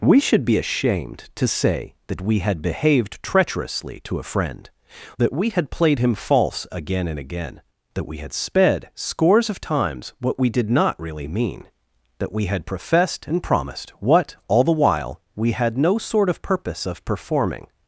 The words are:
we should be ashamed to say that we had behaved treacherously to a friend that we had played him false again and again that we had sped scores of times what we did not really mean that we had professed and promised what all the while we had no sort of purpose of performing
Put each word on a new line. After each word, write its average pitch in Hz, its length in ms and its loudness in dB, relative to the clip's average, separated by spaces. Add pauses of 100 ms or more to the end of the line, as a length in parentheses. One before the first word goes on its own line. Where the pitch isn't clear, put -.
we 170 160 8
should 175 260 2
be 107 120 4
ashamed 85 760 -2
to 127 120 0
say 76 460 0 (140)
that 90 140 -6
we 107 180 2
had 92 200 0
behaved 117 640 0
treacherously 73 840 -2
to - 140 -4
a 69 60 -6
friend 69 440 -4 (520)
that 120 120 2
we 202 200 -2
had 165 180 -2
played 151 300 2
him 123 160 2
false - 560 0
again 87 360 -2
and 78 120 -4
again 69 420 -8 (320)
that 87 140 -4
we 78 100 -8
had 71 160 -10
sped - 600 2
scores 202 520 2
of - 140 -8
times 87 580 -4
what - 200 -2
we 127 100 4
did 113 220 0
not 170 280 2
really 76 280 -8
mean 85 380 -4 (520)
that - 160 -4
we 104 140 -2
had 92 180 -4
professed - 600 0
and 170 160 -2
promised - 560 -2
what 147 380 2 (100)
all 113 160 4
the 156 180 2
while 76 400 0 (140)
we 113 160 0
had 117 260 0
no 175 220 2
sort 208 300 0
of - 140 -4
purpose - 440 -4
of 90 180 -6
performing 95 640 -2 (220)